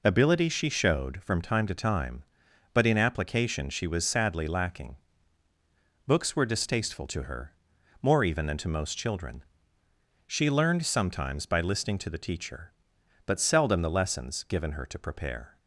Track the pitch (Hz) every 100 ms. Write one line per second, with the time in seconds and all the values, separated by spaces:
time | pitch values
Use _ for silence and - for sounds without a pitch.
0 | 104 95 143 170 170 - 151 - 98 73
1 | 67 87 - 104 - 110 107 90 110 95
2 | 64 62 - _ _ _ _ 120 113 107
3 | 117 113 - 120 120 - 69 - 85 85
4 | - 117 110 82 78 90 90 - 62 64
5 | _ _ _ _ _ _ _ _ _ _
6 | - 165 - - 123 110 - 117 - -
7 | 69 - 65 62 65 _ _ _ _ _
8 | 127 151 98 78 76 76 87 78 76 -
9 | 117 98 65 64 - _ _ _ _ _
10 | _ _ _ - 147 143 160 175 160 -
11 | 92 - 67 69 - 85 85 101 - 98
12 | - 80 - 85 - - 85 _ _ _
13 | _ _ - 98 - 160 139 92 82 92
14 | 92 - 62 - - 92 78 71 65 -
15 | - - 69 58 58 _